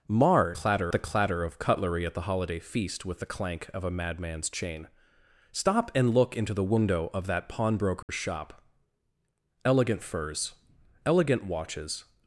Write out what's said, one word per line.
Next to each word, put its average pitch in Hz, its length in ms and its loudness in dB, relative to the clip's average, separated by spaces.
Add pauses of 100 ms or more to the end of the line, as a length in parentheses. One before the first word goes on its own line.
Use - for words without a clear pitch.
Mar 113 480 4
clatter 95 440 0
the - 80 2
clatter 95 440 0
of 82 160 -6
cutlery 87 460 0
at 82 100 -4
the 82 80 -4
holiday 87 360 -2
feast - 460 -4
with 90 140 -4
the - 80 -6
clank 90 460 -6
of 92 100 -6
a 90 80 -2
madman's 85 580 -6
chain! 80 380 -6 (640)
Stop 233 440 0
and 123 200 4
look 123 220 4
into 107 180 -2
the 98 80 0
window 95 500 2
of 92 140 -4
that 90 220 -2
pawnbroker's 104 640 0
shop. - 460 -6 (1040)
Elegant 123 360 4
furs. - 540 -6 (500)
Elegant 143 400 2
watches. 80 600 -6 (220)